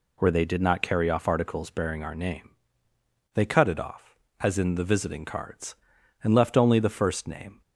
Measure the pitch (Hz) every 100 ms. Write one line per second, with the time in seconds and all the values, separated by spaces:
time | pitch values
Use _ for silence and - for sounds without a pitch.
0 | _ _ 95 85 82 90 92 87 - 90
1 | 85 80 - 82 82 80 80 - 80 78
2 | 76 78 90 78 - _ _ _ _ _
3 | _ _ _ - 104 - 131 78 - -
4 | _ _ _ _ 107 98 90 87 87 104
5 | 87 78 78 - - - - - _ _
6 | _ _ 113 117 117 131 120 113 107 -
7 | 98 - - 76 101 - _